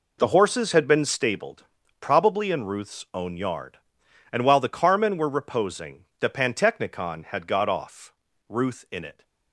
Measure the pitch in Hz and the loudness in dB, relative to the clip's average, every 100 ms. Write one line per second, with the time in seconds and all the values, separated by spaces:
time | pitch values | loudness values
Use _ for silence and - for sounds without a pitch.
0 | _ _ 120 165 202 247 220 165 135 151 | _ _ 4 6 4 2 2 2 4 2
1 | 139 - 123 98 69 67 _ _ _ _ | 2 -2 -2 -2 -8 -16 _ _ _ _
2 | - 151 208 196 208 160 98 101 101 - | 2 4 4 0 -4 -4 -4 -6 -8 -14
3 | - 92 90 87 98 80 65 _ _ _ | -10 -8 -6 -6 -6 -6 -10 _ _ _
4 | _ _ _ 120 123 139 - - 170 196 | _ _ _ 0 4 4 2 2 2 4
5 | 214 180 151 139 - 123 98 - 76 69 | 0 0 -2 -4 -4 -4 -4 -6 -14 -16
6 | _ _ 120 - 127 117 208 - 107 - | _ _ -4 -2 -4 2 0 0 -8 -6
7 | 87 80 78 98 85 98 101 87 - - | -8 -8 -8 -10 -2 -2 0 -2 -6 -18
8 | - _ _ _ _ 107 131 117 - 92 | -20 _ _ _ _ -4 -4 -6 -14 -12
9 | 76 _ _ _ _ | -12 _ _ _ _